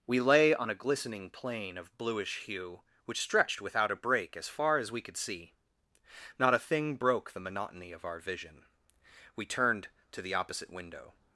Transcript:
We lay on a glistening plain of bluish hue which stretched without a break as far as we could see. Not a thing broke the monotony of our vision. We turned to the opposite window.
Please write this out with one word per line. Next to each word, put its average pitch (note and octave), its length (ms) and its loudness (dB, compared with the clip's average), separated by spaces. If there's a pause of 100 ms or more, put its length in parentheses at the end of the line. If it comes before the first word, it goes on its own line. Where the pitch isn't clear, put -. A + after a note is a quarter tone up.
We B2 120 4
lay D3 340 8
on A#2 160 2
a G#2+ 60 0
glistening A2+ 540 -2
plain G#2+ 480 -8
of F2+ 200 -14
bluish A2 480 -2
hue F2+ 360 -8 (240)
which - 160 -4
stretched - 400 2
without G#2 300 2
a G2+ 40 2
break A2+ 400 0
as E2 140 -8
far D3+ 280 2
as A2 140 -2
we A#2 100 -4
could - 160 -12
see. F2 360 -8 (840)
Not B2+ 140 6
a A#2+ 60 6
thing D3+ 360 -2
broke B2 360 2
the - 80 -12
monotony F#2 520 -8
of E2+ 140 -12
our E2+ 140 -6
vision. E2+ 460 -8 (680)
We G#2+ 100 -6
turned A#2 440 0 (220)
to - 100 -10
the F#2 120 -4
opposite F#2 380 -4
window. E2+ 420 -12 (220)